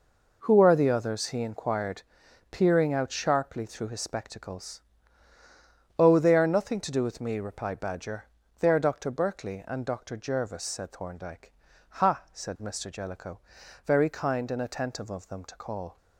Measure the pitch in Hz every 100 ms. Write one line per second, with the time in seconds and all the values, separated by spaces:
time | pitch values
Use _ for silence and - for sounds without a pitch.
0 | _ _ _ _ - 208 185 156 139 120
1 | 113 110 - 123 113 104 - 107 101 95
2 | _ _ _ _ _ - 180 170 156 139
3 | 131 - - 139 135 123 110 - 110 117
4 | - 113 - - - 92 - - _ _
5 | _ _ _ _ - _ _ _ _ -
6 | 165 165 165 165 165 185 - 214 - 135
7 | 123 - 117 110 101 - 104 95 101 92
8 | 104 107 - _ _ _ 170 160 147 -
9 | 139 131 185 - 101 98 - 131 123 120
10 | - 113 - 131 113 95 - - 95 -
11 | 90 87 90 82 - _ _ _ _ -
12 | 190 160 _ - - 95 107 - 98 95
13 | 95 92 98 85 _ - - - - 143
14 | 156 - 143 127 123 127 120 - 127 -
15 | 104 98 - 95 90 - - 104 87 _
16 | _